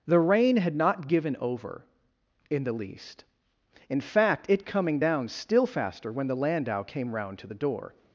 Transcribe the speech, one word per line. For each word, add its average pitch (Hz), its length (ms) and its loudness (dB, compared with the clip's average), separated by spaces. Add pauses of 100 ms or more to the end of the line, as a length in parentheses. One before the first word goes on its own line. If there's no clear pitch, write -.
The 170 140 6
rain 220 380 4
had 175 180 2
not 160 340 0
given 156 320 2
over 123 460 -6 (640)
in 143 140 -2
the 123 80 -2
least, 98 520 -10 (640)
in 139 100 0
fact, 208 480 2
it 196 180 2
coming 165 340 0
down 143 320 0
still 240 360 2
faster 110 460 -6
when 135 160 -4
the 127 80 -2
landau 131 480 -2
came 120 320 -6
round 98 240 -6
to 98 80 -16
the 107 80 -12
door. 123 400 -4 (200)